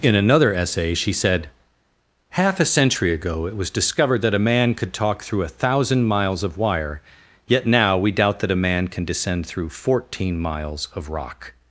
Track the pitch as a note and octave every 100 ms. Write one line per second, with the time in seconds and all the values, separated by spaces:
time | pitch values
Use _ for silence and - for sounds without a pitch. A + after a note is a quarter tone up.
0 | C3+ G#2 G2+ D3+ C3 F2+ F2 - E2+ E2+
1 | - F#2 G2+ F2+ D#2+ _ _ _ _ _
2 | _ _ _ - F#3+ F#3 D#3 - C3+ -
3 | F2+ E2 F2 D#2+ E2+ G#2 F2+ - - -
4 | C#3+ A#2+ A2+ G2+ G#2+ B2 A#2+ A2+ G2 -
5 | G#2+ G2+ - G#2 E2 - B2+ C#3 B2+ C3
6 | A#2 G2+ G2 F#2+ G2 E2 A2 E2+ D2+ D2
7 | - - _ _ - B2 A#2+ A#2+ G2+ F#2+
8 | G#2 F#2+ G2+ G2+ F#2+ F#2 F#2 F2+ F2+ -
9 | F2 E2 - F2 D#2+ - E2 - - B2+
10 | - - F#2+ E2+ E2 D2+ D2+ D2+ - -
11 | D2 D#2 C2 - - - _